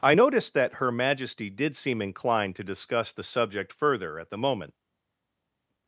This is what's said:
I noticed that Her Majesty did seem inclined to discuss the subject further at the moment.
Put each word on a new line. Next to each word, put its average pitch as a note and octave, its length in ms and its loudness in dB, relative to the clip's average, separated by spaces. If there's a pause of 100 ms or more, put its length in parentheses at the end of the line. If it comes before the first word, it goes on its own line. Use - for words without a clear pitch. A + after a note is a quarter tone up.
I C#3 140 6
noticed A#3 400 4
that C3 220 2
Her B2+ 160 0
Majesty B2 580 -2
did C3 260 -4
seem A#2+ 260 -2
inclined G2+ 540 0
to - 80 -10
discuss G#2 480 -4
the - 120 -12
subject G2+ 500 -2
further F2+ 460 -2
at E2+ 100 -14
the G2+ 80 -8
moment. A2 360 -2 (1160)